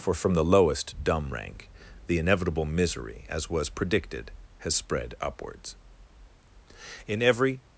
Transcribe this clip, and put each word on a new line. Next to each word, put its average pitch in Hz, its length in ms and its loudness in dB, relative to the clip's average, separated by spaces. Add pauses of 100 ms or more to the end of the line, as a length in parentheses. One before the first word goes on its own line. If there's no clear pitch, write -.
For 90 140 0
from 92 180 2
the 80 120 4
lowest 90 580 4
dumb 78 280 0
rank, 50 400 -10 (380)
the 85 120 2
inevitable 85 460 2
misery, 76 600 -2
as 76 220 -6
was 78 200 -2
predicted, 87 600 -2 (280)
has 80 140 -4
spread 62 460 -4
upwards. - 560 -8 (1300)
In 107 160 -2
every 127 380 4 (180)